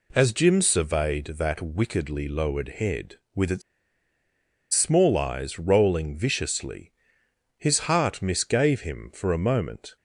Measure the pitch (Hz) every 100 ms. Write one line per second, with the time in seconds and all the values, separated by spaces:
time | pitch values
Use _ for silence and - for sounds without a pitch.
0 | _ 123 131 110 170 190 180 90 78 80
1 | 76 73 71 76 78 76 82 80 117 95
2 | 76 73 71 73 78 71 69 - 107 67
3 | 50 - _ 95 92 92 - _ _ _
4 | _ _ _ _ _ _ _ - - 165
5 | 185 90 69 65 67 - 85 101 101 85
6 | 78 78 127 - - - 67 50 - _
7 | _ _ _ _ _ _ 147 147 - 170
8 | 131 - 95 87 - 117 147 139 87 64
9 | 55 - 98 82 101 131 71 57 - -